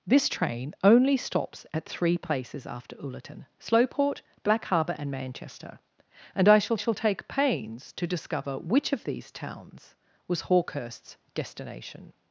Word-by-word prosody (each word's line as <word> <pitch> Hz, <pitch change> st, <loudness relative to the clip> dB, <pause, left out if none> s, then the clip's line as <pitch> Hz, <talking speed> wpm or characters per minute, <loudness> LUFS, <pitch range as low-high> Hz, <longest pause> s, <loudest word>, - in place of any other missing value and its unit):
This 280 Hz, +4 st, +5 dB
train 125 Hz, +5 st, -3 dB
only 245 Hz, +7 st, +8 dB
stops 260 Hz, -, -3 dB
at 160 Hz, -, -3 dB
three 175 Hz, 0 st, 0 dB
places 140 Hz, -4 st, -5 dB
after 120 Hz, -1 st, -10 dB
Ullerton 135 Hz, 0 st, -10 dB
Slowport, 260 Hz, +5 st, +2 dB, 0.2 s
Black 215 Hz, +2 st, +2 dB
Harbour, 170 Hz, -1 st, +1 dB
and 145 Hz, -1 st, -5 dB
Manchester; 130 Hz, -1 st, -9 dB, 0.6 s
and 190 Hz, +2 st, +5 dB
I 210 Hz, -, +11 dB
shall 215 Hz, +2 st, +1 dB
shall 230 Hz, +1 st, 0 dB
take 215 Hz, -2 st, -1 dB
pains 135 Hz, -, -1 dB
to 175 Hz, -, -3 dB
discover 150 Hz, -5 st, -4 dB
which 235 Hz, -, +1 dB
of 275 Hz, -, -1 dB
these -, -, -7 dB
towns -, -, -12 dB, 0.3 s
was 175 Hz, -2 st, -1 dB
Hawkehurst's 145 Hz, -10 st, -1 dB, 0.2 s
destination. -, -, -9 dB
175 Hz, 140 wpm, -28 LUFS, 140-230 Hz, 0.6 s, I